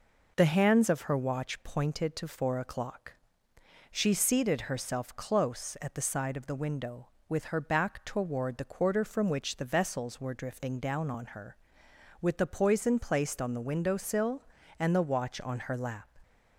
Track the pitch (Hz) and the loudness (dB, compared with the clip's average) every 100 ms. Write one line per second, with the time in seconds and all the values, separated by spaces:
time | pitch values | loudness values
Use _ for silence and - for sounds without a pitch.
0 | _ _ _ - 165 175 202 220 220 156 | _ _ _ 4 4 6 6 6 6 0
1 | - 143 127 127 127 - - - 147 - | 0 0 0 -4 -6 -10 -4 0 0 0
2 | 160 - 156 - 131 127 123 - 123 - | -4 -4 -12 -2 -2 0 -4 -6 -6 -8
3 | - _ _ _ _ - _ - - - | -20 _ _ _ _ -20 _ -20 -12 0
4 | 208 196 - 254 226 143 - - - 127 | 2 4 4 2 2 0 0 -4 -2 -4
5 | 120 - - 214 135 123 - - 143 - | -4 -12 0 2 2 -2 -10 -10 -8 -4
6 | - 139 135 139 131 135 151 147 123 120 | -2 -2 -2 -4 -6 -4 -2 -2 -6 -10
7 | 123 _ _ 156 - 160 143 156 190 - | -18 _ _ -4 0 -4 2 2 2 -4
8 | - 208 185 135 127 123 135 - 185 202 | -4 -4 -2 -2 -2 -4 -10 0 2 2
9 | 214 - 208 143 - - 127 165 190 - | 0 0 0 0 -2 -6 0 0 0 -2
10 | 120 - 135 127 131 - 131 127 135 143 | -6 -6 -8 -6 -8 -6 -6 -4 -2 -2
11 | 156 120 117 107 101 - _ _ - - | -2 -4 -8 -12 -14 -18 _ _ -20 -20
12 | - - 175 170 180 - 202 214 240 240 | -20 -2 -2 2 -2 4 4 4 4 2
13 | - 147 143 - 123 120 120 160 170 190 | 2 0 0 -2 -2 -2 -2 0 0 -2
14 | - 214 220 269 - - - - 165 180 | 0 0 0 -2 -12 -20 -20 0 4 4
15 | 156 131 123 - 127 123 - 123 123 107 | 4 0 0 -6 -6 -6 -4 -4 -4 -6
16 | - - - _ _ | -14 -20 -20 _ _